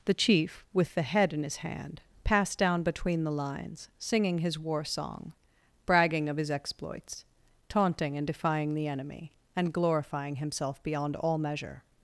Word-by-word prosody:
The 200 - +5
chief, 180 -4 +4
with 180 -5 +2
the 175 - +2
head 185 +5 +4
in 150 0 -2
his 145 0 -5
hand, 155 -2 -9 0.2
passed 200 -3 +3
down 175 -3 +3
between 170 0 0
the 155 - -1
lines, 145 +2 -6
singing 200 -6 +2
his 165 -1 -1
war 155 -1 -3
song, - - -5 0.5
bragging 170 -4 +5
of 145 - -3
his 155 -1 -1
exploits, 145 -1 -6 0.4
taunting 170 -8 +1
and 145 0 -3
defying 155 -1 0
the 155 0 -1
enemy, 145 +3 -8 0.2
and 175 -2 +1
glorifying 150 -4 0
himself 140 -1 -4
beyond 145 -2 -2
all 165 -1 +1
measure. 150 -1 -5
155 Hz, 160 wpm, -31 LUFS, 150-175 Hz, 0.5 s, The